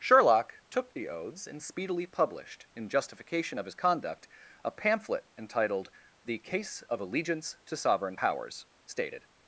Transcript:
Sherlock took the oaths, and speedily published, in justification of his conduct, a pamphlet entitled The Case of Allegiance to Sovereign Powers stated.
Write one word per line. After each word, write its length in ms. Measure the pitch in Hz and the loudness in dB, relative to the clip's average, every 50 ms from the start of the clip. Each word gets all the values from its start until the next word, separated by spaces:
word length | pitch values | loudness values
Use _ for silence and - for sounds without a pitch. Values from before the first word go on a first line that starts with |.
Sherlock 600 | - - 254 262 220 131 110 110 117 - - - _ _ | 6 8 8 10 10 10 8 6 4 0 -12 -20 _ _
took 220 | - 254 254 - _ | -4 -4 -4 -4 _
the 140 | 139 104 | -8 -6
oaths, 380 | 69 82 82 82 104 151 196 - | -6 -6 -6 -8 -8 -10 -12 -14
and 160 | - 143 151 | -12 -12 -12
speedily 460 | - - - - 190 185 180 175 175 | -12 -10 -8 -8 -4 -4 -4 -4 -4
published, 580 | 175 - - - - - 78 - - - - - _ _ | -6 2 2 2 2 2 -12 -12 -14 -18 -18 -20 _ _
in 140 | 120 110 98 | -12 -8 0
justification 680 | - 139 135 - - - - - 170 165 165 - - | 0 0 0 0 -14 -18 -8 -4 -4 -4 -2 -4 -6
of 80 | - 92 | -6 -6
his 100 | 95 - | -8 -8
conduct, 540 | - - 180 175 156 - 78 80 - - _ - - - - - - - | 0 2 2 2 2 -2 -6 -8 -8 -12 _ -20 -20 -20 -20 -20 -6 -6
a 80 | 117 | -6
pamphlet 540 | - - - 214 220 214 208 - 101 - - _ _ | -6 0 0 2 2 2 0 -2 -2 -2 -4 _ _
entitled 540 | - 110 107 - 120 110 101 101 95 95 - - - - _ _ _ _ | -14 -14 -4 0 2 2 2 2 -2 -4 -6 -16 -20 -20 _ _ _ _
The 160 | 120 117 110 | -6 -6 -6
Case 440 | - - 180 202 208 - - - - | -6 -4 -4 -4 -4 -6 -12 -14 -4
of 180 | - 123 101 | -4 -4 -4
Allegiance 560 | 101 90 214 151 165 170 165 160 160 - - _ _ | -2 -2 -2 -2 0 -2 -4 -4 -6 -12 -14 _ _
to 100 | - 160 | -10 -8
Sovereign 400 | - - 127 104 90 98 92 | 0 4 4 4 4 2 -4
Powers 540 | 95 - 127 104 80 67 57 58 - - - _ _ _ _ | -4 0 0 0 0 0 -6 -8 -12 -16 -18 _ _ _ _
stated. 400 | - - - 87 69 62 62 - _ _ _ _ | -10 -6 -4 -4 -4 -6 -12 -16 _ _ _ _